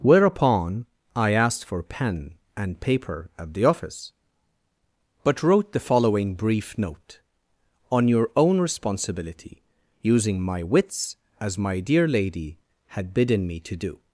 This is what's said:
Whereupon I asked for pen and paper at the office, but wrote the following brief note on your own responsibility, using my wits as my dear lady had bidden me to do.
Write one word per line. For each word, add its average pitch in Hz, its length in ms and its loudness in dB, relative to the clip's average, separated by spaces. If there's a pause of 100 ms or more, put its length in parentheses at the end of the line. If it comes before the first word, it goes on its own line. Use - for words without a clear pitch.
Whereupon 123 840 4 (280)
I 110 180 0
asked 117 300 0
for 90 200 -6
pen 82 540 -6 (200)
and 95 240 -6
paper 92 580 -4
at 80 160 -12
the 101 120 0
office, - 480 -2 (1080)
but 143 200 0
wrote 202 300 2
the - 60 0
following 104 560 2
brief 107 420 -2
note 87 420 -8 (720)
on 123 160 4
your 117 260 4
own 180 280 4
responsibility, 98 1000 -6 (380)
using 107 400 2
my 92 240 -4
wits - 540 -2 (240)
as 101 160 -6
my 95 240 -2
dear 160 260 2
lady 92 500 -4 (300)
had 92 240 -8
bidden 117 340 2
me 85 140 -6
to - 160 -10
do. 85 240 -8 (140)